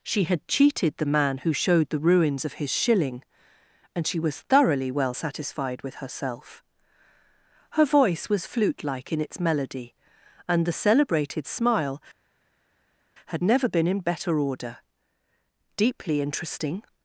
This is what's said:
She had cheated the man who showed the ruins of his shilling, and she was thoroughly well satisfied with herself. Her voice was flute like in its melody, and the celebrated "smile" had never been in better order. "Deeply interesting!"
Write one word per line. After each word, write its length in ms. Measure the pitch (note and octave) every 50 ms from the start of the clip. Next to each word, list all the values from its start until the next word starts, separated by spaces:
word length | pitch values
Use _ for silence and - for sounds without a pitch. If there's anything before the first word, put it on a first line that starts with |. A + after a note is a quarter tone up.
| _
She 200 | - - G#3+ F3
had 240 | D3 F#3 D#3 _
cheated 500 | - - - C#4 D4 - - - D#3 -
the 80 | - D3+
man 340 | C#3+ D3 D3+ C#3+ C#3 C3+ C3
who 140 | - E3+ D3
showed 360 | - - F#3 F3 E3 D#3 _
the 100 | - C#3+
ruins 460 | D3+ E3+ F3+ F3+ E3 D3+ C#3 C#3 -
of 80 | C#3+ -
his 180 | - D3+ C3+
shilling, 520 | - - - A#3+ A#3 G3+ D3+ C3+ B2 B2+ _ _ _ _ _ _ _ _ _ _ _ _ _ _ _
and 120 | F3 D#3
she 120 | - - E3
was 220 | D#3 D#3 C3+ -
thoroughly 500 | _ _ C4 C#4 C#4 F#3 C#3+ C3+ C3 C3
well 220 | B2+ C#3+ C3+ B2+
satisfied 720 | B2 - - D3 - - - - - - C#3 C3 B2+ -
with 140 | - C#3 -
herself. 680 | - C3 B2+ - - D3 C3 A#2+ B2+ - - - - _ _ _ _ _ _ _ _ _ _ _ _ _ _ _ _ _ _ _ _ _ _
Her 140 | - - D4+
voice 440 | C4 - D4 C4+ G3 E3+ - - -
was 180 | G#3 F#3+ -
flute 360 | - - A#3 G#3+ F#3 D3 - -
like 280 | D3 C3+ C3 - - F3
in 80 | D3+
its 180 | D3+ - - -
melody, 540 | F3 E3 D#3 C#3+ C3+ C3 - C3 A#2+ A#2+ _ _ _ _ _ _ _ - _ - -
and 180 | - F3 E3+ E3+
the 80 | E3+ D#3+
celebrated 720 | - - G#3 A3 C#4 D4 - F3 D3+ D3 - - D#3 C#3+
"smile" 560 | - - - A#3 A#3+ A#3 F#3 D3 C#3 C#3 C#3 _ - - _ _ _ _ _ _ _ _ _ _ _ _ _ _ _ _ _ _ _ _ - _
had 160 | - - D3
never 260 | F3 F#3+ A#3 C4+ C4
been 200 | G3+ - E3+ E3
in 120 | E3+ F#3+ G3+
better 380 | F3 E3+ E3+ - - F3+ D#3+ D3+
order. 380 | C#3+ C#3 C3 B2 B2+ A#2 A#2 - _ _ _ _ _ _ _ _ _ _ _ _ _ _ _ _ _ _ _
"Deeply 460 | - G#3 B3+ - _ - F3 D3+ D3
interesting!" 640 | C#3+ D3 C#3+ - E3+ - - - - C#3+ E3 G3+ - _ _ _